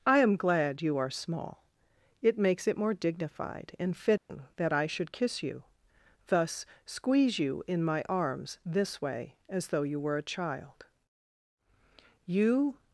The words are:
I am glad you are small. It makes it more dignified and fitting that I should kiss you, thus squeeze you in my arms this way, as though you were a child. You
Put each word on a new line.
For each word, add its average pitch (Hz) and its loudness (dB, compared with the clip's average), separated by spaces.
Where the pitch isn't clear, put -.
I 262 6
am 220 6
glad 160 2
you 151 2
are 131 0
small. - -6
It 226 4
makes 190 2
it 214 0
more 214 0
dignified - -6
and 180 -2
fitting - 0
that 160 0
I 147 2
should 165 -4
kiss - -4
you, 127 -6
thus 165 0
squeeze 262 2
you 143 -2
in 175 0
my 156 0
arms 151 -4
this 190 -2
way, 127 -6
as 185 -4
though 151 0
you 147 -2
were 147 -2
a 151 -4
child. 143 -8
You 233 2